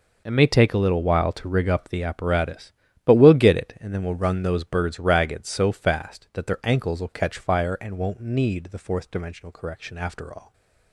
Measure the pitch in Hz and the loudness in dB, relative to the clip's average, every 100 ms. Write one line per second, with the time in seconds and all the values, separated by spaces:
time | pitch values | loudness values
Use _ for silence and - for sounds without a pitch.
0 | _ _ - 123 143 - 117 101 98 87 | _ _ -4 4 4 6 4 4 0 0
1 | 87 85 85 - 90 92 92 87 - 90 | 2 2 2 -4 -2 -2 0 -2 -2 -8
2 | 85 - 87 87 82 82 - _ _ _ | -6 -6 -2 0 -2 -8 -20 _ _ _
3 | - 117 143 151 117 85 - - 104 98 | 2 8 8 8 6 4 -4 -14 -8 -6
4 | 90 90 92 92 92 90 85 90 87 82 | -6 -2 -2 -2 -2 -2 -2 -4 -4 -2
5 | 90 85 82 85 - - 98 - 95 78 | 2 2 0 -6 -10 -2 -2 0 -2 -2
6 | - - _ - 90 95 113 127 90 85 | -8 -20 _ -12 -6 -4 -2 -2 -2 -6
7 | 90 - 87 - - 90 87 95 107 92 | -8 -4 -6 -4 -2 0 0 -6 -8 -6
8 | 92 104 117 123 127 90 85 90 - 92 | -6 -6 -6 -2 -2 -4 -8 -14 -6 -6
9 | - 90 82 85 85 - 85 80 - 85 | -4 -8 -8 -14 -18 -12 -12 -12 -16 -10
10 | 87 - - - - _ _ _ _ | -10 -10 -16 -16 -20 _ _ _ _